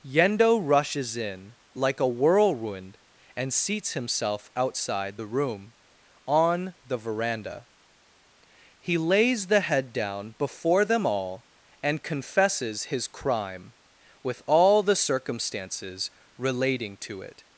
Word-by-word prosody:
Yendo 210 Hz, +11 st, +5 dB
rushes 140 Hz, -, +1 dB
in 105 Hz, -1 st, -8 dB, 0.2 s
like 135 Hz, +1 st, 0 dB
a -, -, +3 dB
whirlwind 120 Hz, -, +2 dB, 0.4 s
and 130 Hz, +1 st, -3 dB
seats 205 Hz, +9 st, +2 dB
himself 105 Hz, -6 st, -2 dB
outside 100 Hz, -5 st, -2 dB
the 110 Hz, -, -9 dB
room, 115 Hz, -3 st, -4 dB, 0.5 s
on 170 Hz, +5 st, +2 dB
the 125 Hz, -, -4 dB
veranda. 115 Hz, 0 st, -5 dB, 1.1 s
He 175 Hz, -1 st, -1 dB
lays 195 Hz, +5 st, +3 dB
the 210 Hz, -1 st, +6 dB
head 130 Hz, -9 st, -1 dB
down 100 Hz, +2 st, -5 dB
before 170 Hz, +7 st, +2 dB
them 225 Hz, -1 st, +1 dB
all 95 Hz, -2 st, -3 dB, 0.4 s
and 145 Hz, +1 st, -1 dB
confesses 140 Hz, -, 0 dB
his 125 Hz, -5 st, -2 dB
crime, 95 Hz, -4 st, -5 dB, 0.5 s
with 125 Hz, -1 st, -5 dB
all 185 Hz, +8 st, +7 dB
the 205 Hz, 0 st, +3 dB
circumstances 95 Hz, -, -1 dB, 0.3 s
relating 125 Hz, -5 st, -2 dB
to -, -, -9 dB
it. -, -, -16 dB
130 Hz, 115 wpm, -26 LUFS, 110-170 Hz, 1.1 s, all